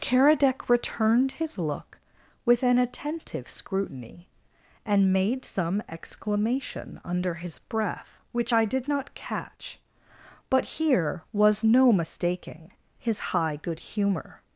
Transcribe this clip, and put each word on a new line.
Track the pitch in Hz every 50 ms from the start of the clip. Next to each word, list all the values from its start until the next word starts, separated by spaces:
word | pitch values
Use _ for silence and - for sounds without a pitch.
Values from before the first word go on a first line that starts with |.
Keredec | - - 247 254 269 294 311 294 285 269 262 - -
returned | - 240 240 - - - - 220 220 226 247 269 262 -
his | - 320 311 -
look | 196 165 151 143 - - _ - _ _ _ _ _ _ _ _ _ _
with | 240 240 - 262
an | 247 247
attentive | 247 247 240 - - - 294 330 330 - - - 139 123
scrutiny, | - - - - - 190 190 196 180 139 127 120 - - 180 - _ _ _ _ _ _ _ _ _ _ _ _
and | 214 208 196 196 190 185
made | 190 185 202 262 262 -
some | - - - 170 165 185 208 -
exclamation | - - - - - - - - 208 208 208 208 226 247 269 - - - - - - - -
under | - 170 175 180 180 185 165
his | 165 175 170 - -
breath, | _ _ - 220 214 175 - - - - - _ _ _
which | - 240 233 -
I | 247 226 226
did | 208 247 262 254
not | 294 294 277 262 - _
catch, | - - - - 180 - - _ _ - - - _ _ _ _ _ _ _ - - - - - - _ _
but | 262 262 -
here | - - - 320 311 269 190 160 151 147 160 - _
was | - 202 208 214 214 -
no | - 220 226 254 262 254
mistaking | 220 175 165 - - - 180 175 180 180 - - - - 160 - _ _ _ _ _ _
his | - 233 214 - - -
high | - 175 165 156 151 151
good | - 175 165 160
humour. | - - - 208 202 202 190 160 - 185 - - _ _ _